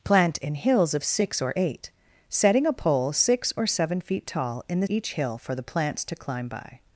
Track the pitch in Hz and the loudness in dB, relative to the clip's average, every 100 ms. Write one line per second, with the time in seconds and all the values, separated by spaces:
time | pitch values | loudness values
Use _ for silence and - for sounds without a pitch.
0 | - 202 175 - 143 147 247 247 165 147 | 4 4 4 0 -6 -2 2 4 4 0
1 | - - 208 - 127 - 180 113 - _ | 0 0 0 0 -2 0 -2 -4 -16 _
2 | _ _ _ - 202 233 311 - 170 135 | _ _ _ 2 4 6 2 0 2 2
3 | 131 147 - 247 - - 220 - 160 180 | 2 0 2 2 0 -2 -2 0 0 -2
4 | - 190 - 165 123 120 - 175 190 214 | -2 -6 -4 -4 -4 -6 -2 0 0 -2
5 | - - 131 113 - 131 127 170 151 - | -2 -2 -2 -4 -6 -6 -2 -2 0 -2
6 | - - - 123 123 110 - 123 _ | -8 -8 -6 -6 -6 -8 -12 -20 _